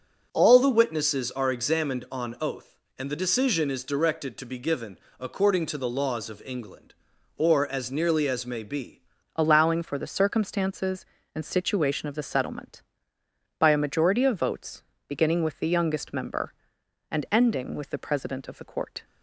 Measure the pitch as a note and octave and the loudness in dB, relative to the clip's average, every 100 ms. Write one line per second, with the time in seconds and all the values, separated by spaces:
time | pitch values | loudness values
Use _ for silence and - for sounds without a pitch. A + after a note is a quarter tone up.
0 | _ _ _ - F#3+ B3 C4+ A3 A3+ D#3+ | _ _ _ 4 8 10 8 4 2 2
1 | C#3 C#3 A#2+ C3+ C3 B2 A2+ D#3+ D3+ B2+ | -2 -2 -4 -2 -2 -2 -2 0 0 -4
2 | B2 C3 A#2+ A#2 D#3 G2 - _ _ - | -6 -8 -6 -4 -6 -6 -14 _ _ -10
3 | C#3 D3+ F3+ - C4+ E3 D3 C3 - C#3+ | -8 -4 -2 0 0 0 -2 -4 -4 0
4 | D#3+ D3+ C#3 A2 A#2+ B2 C3+ D3 A2 F#2+ | 0 0 -8 -10 -10 -6 -2 -2 -4 -14
5 | _ _ C3 - G3+ F#3 D#3+ D3 B2+ B2 | _ _ -12 0 2 2 -2 -4 -4 -2
6 | C#3 A#2 G#2+ G2+ C3 B2+ G#2 E2+ - _ | -2 -4 -6 -12 -8 -8 -10 -16 -20 _
7 | _ _ _ - E3 D3+ C#3+ C3+ A#2+ C#3 | _ _ _ 0 4 4 2 -2 -4 -2
8 | E3+ D#3+ C#3+ B2 B2 A#2+ G#2+ C#3+ F#2 - | 0 2 0 -2 -4 -8 -6 -6 -6 -16
9 | _ _ _ - D#3 D3+ D#3+ E3 E3 C#3 | _ _ _ 0 6 6 6 0 -2 -6
10 | - - G3 A3+ G#3 - F#3+ - F#3+ F#3 | -6 0 2 2 -2 -2 -2 -2 -4 -4
11 | - _ _ D#3 - F3+ - G3 C#3+ D3 | -12 _ _ -8 -2 -2 0 0 0 0
12 | D3+ C#3+ - C#3 - - - - _ _ | -6 -6 -2 -2 -2 -6 -14 -20 _ _
13 | _ _ _ _ _ _ D#3 D3+ D3 D#3+ | _ _ _ _ _ _ 4 4 0 2
14 | E3 G#3 C4+ G3 B2 - - - _ _ | 2 2 0 0 -2 -4 -10 -18 _ _
15 | _ C#3+ D#3 E3+ D#3+ - D#3+ E3+ E3+ D3+ | _ 0 2 2 0 -2 -2 0 0 -2
16 | - C#3 B2 - - _ _ _ _ _ | -4 -6 -6 -6 -6 _ _ _ _ _
17 | _ D3+ - A3 B3 D3 B2+ C3 C#3+ C#3 | _ -4 0 2 2 0 -6 -8 -6 -8
18 | - C#3+ - C3+ - - - - - - | -2 -4 -2 -8 -10 -14 -10 -6 -6 -10
19 | _ _ | _ _